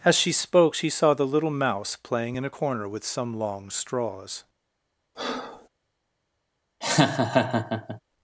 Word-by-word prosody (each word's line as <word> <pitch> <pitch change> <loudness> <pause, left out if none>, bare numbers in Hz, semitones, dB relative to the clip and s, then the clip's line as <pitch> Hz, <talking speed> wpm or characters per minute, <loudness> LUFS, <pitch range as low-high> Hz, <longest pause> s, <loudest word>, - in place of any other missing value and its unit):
As 175 -2 +7
she 175 0 +5
spoke 170 -1 +5
she 160 - 0
saw 155 -1 +4
the 140 -2 0
little 150 +3 +1
mouse 130 -8 -2
playing 120 0 -4
in 130 - -4
a 140 - -4
corner 130 -7 -4
with 105 +2 -9
some 120 -3 -4
long 100 -3 -6
straws. 100 -4 -5
130 Hz, 115 wpm, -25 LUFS, 110-150 Hz, -, As